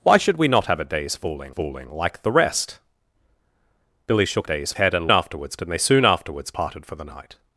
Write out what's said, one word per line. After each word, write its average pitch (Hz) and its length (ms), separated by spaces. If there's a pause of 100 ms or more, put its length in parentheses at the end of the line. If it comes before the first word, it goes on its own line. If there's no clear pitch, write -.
Why 202 140
should 185 200
we 160 100
not 123 180
have 85 140
a 78 60
day's 73 300
fooling 71 380
fooling, 65 400
like 78 340
the 110 100
rest?" - 480 (1300)
Billy 107 200
shook - 220
day's 73 320
head 92 220
and 85 160
afterwards, 78 480
and 85 100
they 85 60
soon 135 300
afterwards 78 440
parted - 380
for - 80
the 76 80
night. 67 320 (220)